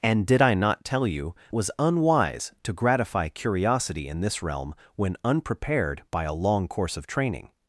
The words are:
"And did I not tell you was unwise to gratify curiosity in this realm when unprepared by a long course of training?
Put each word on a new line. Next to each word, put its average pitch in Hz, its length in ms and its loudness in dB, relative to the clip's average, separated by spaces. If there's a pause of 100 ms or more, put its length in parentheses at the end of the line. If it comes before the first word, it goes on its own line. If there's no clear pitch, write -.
"And 110 220 2
did 127 160 4
I 131 120 6
not 98 300 2
tell 131 220 -2
you 78 300 -4 (160)
was 110 260 -2
unwise 156 720 2 (120)
to - 80 -4
gratify 113 560 0
curiosity 95 800 -2
in 78 120 -6
this 104 220 -2
realm 71 320 -6 (220)
when 95 280 0
unprepared 120 840 -2
by 85 140 -2
a 76 100 -2
long 95 320 2
course 87 300 -4
of 76 100 -10
training? 110 440 -4 (180)